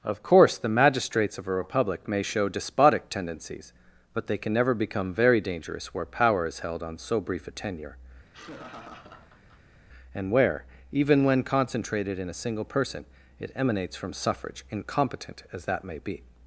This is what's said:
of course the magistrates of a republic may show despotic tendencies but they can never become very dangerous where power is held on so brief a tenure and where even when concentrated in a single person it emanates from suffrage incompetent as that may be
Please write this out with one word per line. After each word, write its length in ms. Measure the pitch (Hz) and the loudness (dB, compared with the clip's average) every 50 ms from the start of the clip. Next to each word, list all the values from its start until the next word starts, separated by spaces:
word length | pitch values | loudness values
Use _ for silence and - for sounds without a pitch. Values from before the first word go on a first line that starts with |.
| - | -4
of 200 | 107 104 - - | -6 -6 -6 2
course 340 | - - 190 165 120 - | 8 10 10 10 8 6
the 180 | - - 113 110 | -2 -2 0 4
magistrates 640 | 117 135 147 131 127 - - - 113 107 85 - | 6 6 6 6 4 -4 -2 0 0 0 0 -4
of 100 | - 92 | -8 -4
a 40 | 95 | -2
republic 560 | 95 92 90 - - 135 123 101 87 82 - | -2 -2 -2 -2 0 0 0 0 -2 -6 -4
may 160 | - 104 101 | -2 -2 -2
show 260 | 98 - - 110 101 | -2 -2 0 0 0
despotic 640 | 101 90 101 - - - - 135 151 123 - - - | 0 -2 -6 -8 -4 4 6 6 6 6 4 -4 -6
tendencies 640 | - 104 90 85 82 76 - - - - - - _ _ _ - _ - _ _ _ | -8 -6 -6 -6 -8 -10 -12 -14 -14 -14 -14 -20 _ _ _ -20 _ -20 _ _ _
but 140 | 117 - | -8 -4
they 100 | - 107 | -4 -4
can 160 | 98 - 113 107 | -4 -2 0 2
never 200 | 117 123 131 123 | 2 2 2 2
become 400 | 104 107 - - 107 92 95 87 | 0 -2 -2 -2 -4 -4 -2 0
very 280 | 107 117 127 123 110 | 4 6 6 6 4
dangerous 520 | 85 95 90 82 73 - 82 80 - - - | 2 -2 -6 -6 -8 -10 -10 -10 -10 -10 -8
where 120 | 95 82 | -8 -8
power 420 | - - - 120 117 107 90 85 | -8 0 2 4 4 4 2 0
is 140 | 80 78 - | -2 -4 -6
held 220 | - 87 82 82 85 | -8 -8 -6 -6 -8
on 140 | 80 80 | -8 -10
so 220 | 82 - - 117 110 | -12 -4 -2 -2 -2
brief 300 | 90 - 92 85 - - | -2 -4 -6 -6 -8 -12
a 20 | |
tenure 460 | - - - 107 92 80 76 69 67 - - - - - - - _ - - - - - - - - - - - - - - - - - - - - - - - - - - - - - - - - - - - - | -12 -8 -8 -8 -8 -8 -10 -14 -14 -18 -20 -20 -20 -20 -20 -20 _ -20 -18 -16 -16 -16 -16 -16 -16 -16 -16 -18 -18 -18 -20 -20 -20 -20 -20 -20 -20 -20 -20 -20 -20 -20 -20 -20 -20 -20 -20 -20 -20 -20 -20 -12 -8
and 160 | 101 95 95 | -6 -4 0
where 320 | 104 131 127 98 76 71 - - - - - - - | 4 4 4 4 2 -2 -8 -14 -20 -20 -18 -4 -2
even 320 | 139 143 139 147 139 135 | 0 4 4 4 6 6
when 180 | 135 131 131 123 | 4 4 2 2
concentrated 760 | - 139 135 131 123 - 120 98 - 110 104 98 98 95 92 | 2 2 0 0 0 -2 -6 -4 -2 -4 -2 -2 -2 -4 -4
in 100 | 92 90 | -6 -8
a 140 | 85 - - | -8 -6 -6
single 220 | 123 110 107 104 | -6 -4 -4 -6
person 400 | - - 135 131 - - 82 - - - - - - - - | -2 -2 -2 -2 -2 -6 -12 -14 -14 -20 -20 -20 -20 -12 -12
it 100 | - 98 - | -12 -10 -4
emanates 440 | 117 135 127 107 98 92 85 - | -2 0 0 0 0 -2 -6 -8
from 160 | - - 92 - | -10 -10 -10 -10
suffrage 520 | - - 117 - - - - - - - - | -4 -2 -4 -2 -2 -8 -12 -12 -14 -14 -10
incompetent 760 | 107 104 - - - 143 143 120 - - - - - - - - | -10 -10 -10 -4 -2 -2 -2 -2 -4 -10 -12 -16 -16 -18 -16 -12
as 140 | - 92 82 | -12 -8 -4
that 180 | - 95 - - | -4 -4 -4 -6
may 160 | 92 82 71 | -10 -12 -8
be 240 | - 104 90 - - - - - - | -8 -8 -8 -8 -12 -20 -20 -20 -20